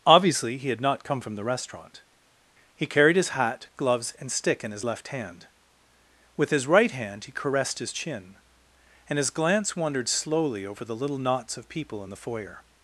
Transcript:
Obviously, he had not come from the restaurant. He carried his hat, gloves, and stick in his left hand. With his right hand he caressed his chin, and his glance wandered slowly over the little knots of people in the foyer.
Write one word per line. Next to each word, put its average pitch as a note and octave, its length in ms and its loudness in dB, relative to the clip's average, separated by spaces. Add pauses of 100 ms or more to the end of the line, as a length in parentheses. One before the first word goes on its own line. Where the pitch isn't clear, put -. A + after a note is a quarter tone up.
Obviously, D#3 520 6
he C3+ 120 -6
had A2+ 120 -4
not C3+ 220 0
come C3+ 180 -4
from A2 140 -8
the G2+ 80 -8
restaurant. - 580 -8 (760)
He D#3 120 -4
carried D3+ 280 8
his F#3 140 2
hat, B2+ 380 -2 (100)
gloves, B2 420 0
and C3+ 120 -10
stick - 320 -2
in A2 80 -8
his G#2 140 -10
left A#2 260 -6
hand. F#2 380 -10 (880)
With D3+ 140 2
his C3+ 160 0
right G3 260 6
hand G#2+ 320 -8
he - 80 -18
caressed C3+ 460 -2
his A#2+ 140 -6
chin, G2 460 -10 (720)
and D3 80 0
his C#3 140 0
glance F#3+ 440 0
wandered C#3+ 340 -2
slowly D3 580 -2
over G#2 180 -10
the A2+ 100 -6
little C#3 220 -4
knots B2+ 400 -2
of A#2+ 120 -16
people A2 360 -10
in F#2+ 60 -14
the G2 80 -12
foyer. G#2+ 480 -10 (180)